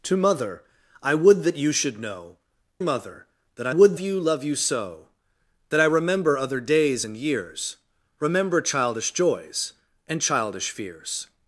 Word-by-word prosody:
To 185 - 0
Mother 195 +1 0 0.4
I 140 +3 +2
would 195 +5 +7
that 170 -2 0
you 150 +1 +1
should 140 -6 0
know, 90 -6 -11 0.4
Mother, - - -5 0.3
that 120 +1 -7
I 130 - -1
would 195 +5 +7
you 195 0 -3
love 160 -5 -1
you 150 0 -3
so! - - -2 0.6
That 155 - +3
I - - +8
remember 160 -1 +2
other 135 -1 -4
days 145 -3 +2
and 110 0 -10
years; 145 +3 -4 0.4
Remember 175 +2 +1
childish 120 -3 0
joys - - -1 0.3
and - - -4
childish - - 0
fears. - - -8
150 Hz, 150 wpm, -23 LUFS, 130-180 Hz, 0.6 s, I